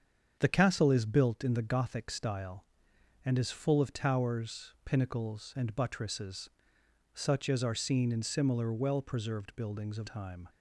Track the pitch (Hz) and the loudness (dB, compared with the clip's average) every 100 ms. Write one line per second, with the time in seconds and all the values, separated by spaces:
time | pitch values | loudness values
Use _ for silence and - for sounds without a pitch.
0 | _ _ _ _ 135 - 190 - 147 131 | _ _ _ _ 2 6 6 6 6 6
1 | 110 143 123 110 131 120 110 127 123 117 | 4 4 4 2 0 0 0 0 0 -6
2 | - - 120 98 92 90 _ _ _ _ | -8 -6 -4 -4 -6 -10 _ _ _ _
3 | _ _ 127 127 117 - - 147 139 - | _ _ 0 2 0 -2 2 4 2 0
4 | 139 131 123 117 113 - - _ - 135 | 0 0 0 -2 -6 -10 -16 _ 0 2
5 | 127 120 110 107 - 135 117 101 120 - | 2 -2 -6 -8 -10 -4 -4 -2 -4 -4
6 | 107 - 98 92 - _ _ _ _ _ | -8 -6 -8 -10 -16 _ _ _ _ _
7 | _ - - 139 - 131 120 113 - 135 | _ -6 0 0 0 0 0 -4 0 2
8 | 123 113 110 - 139 120 117 113 135 139 | 2 0 -2 0 0 2 -2 -2 -2 -2
9 | - 120 110 110 101 - 110 104 107 104 | -2 -4 -4 -6 -8 -8 -8 -6 -6 -6
10 | 107 110 95 90 85 _ | -8 -10 -10 -12 -16 _